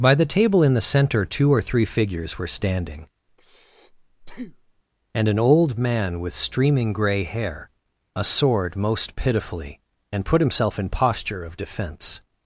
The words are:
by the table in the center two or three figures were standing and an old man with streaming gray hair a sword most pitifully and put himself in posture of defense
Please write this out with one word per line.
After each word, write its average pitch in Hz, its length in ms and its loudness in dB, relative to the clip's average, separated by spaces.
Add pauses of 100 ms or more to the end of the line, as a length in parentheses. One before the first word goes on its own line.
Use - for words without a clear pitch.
by 131 140 6
the 156 100 2
table 196 380 4
in 135 100 4
the 120 80 2
center 139 440 2
two 143 280 2
or 123 80 4
three 117 240 0
figures 92 540 -4
were 90 80 -6
standing 87 580 -4 (2000)
and 110 140 2
an 104 100 2
old 135 400 4
man 110 440 -2
with 87 120 -6
streaming 127 600 0
gray 101 320 -2
hair 90 460 -8 (440)
a - 80 -2
sword 98 540 2
most 107 400 -2
pitifully 87 640 -4 (320)
and 98 120 -4
put 165 140 2
himself 120 400 0
in 98 80 -2
posture 107 560 -2
of 82 140 -14
defense - 640 -8 (240)